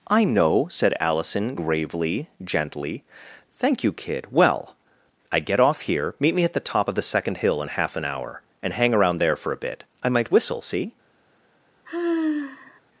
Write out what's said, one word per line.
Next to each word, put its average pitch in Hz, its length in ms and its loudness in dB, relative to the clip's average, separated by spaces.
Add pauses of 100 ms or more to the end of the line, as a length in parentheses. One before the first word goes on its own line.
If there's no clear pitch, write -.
"I 220 160 4
know!" 104 480 4
said - 280 2
Allison 82 580 0
gravely, 82 720 -2 (140)
gently. 78 600 -4 (560)
"Thank 269 240 0
you, 101 100 2
kid! 73 380 -6
Well. 123 460 2 (540)
I 80 100 2
get 98 200 0
off 139 220 4
here. 78 360 -2
Meet 160 160 2
me 175 100 2
at 170 80 -2
the - 80 -2
top - 280 -2
of 98 80 -4
the 98 80 0
second 98 360 -2
hill 80 240 2
in 73 60 -6
half 82 280 -4
an 80 80 -4
hour, 65 380 -8 (200)
and 92 120 -4
hang 120 200 2
around 92 240 4
there 80 200 2
for - 140 -6
a 65 120 -6
bit. - 220 -8 (180)
I 127 60 0
might 120 220 0
whistle, - 300 2
see? 165 300 -4 (2000)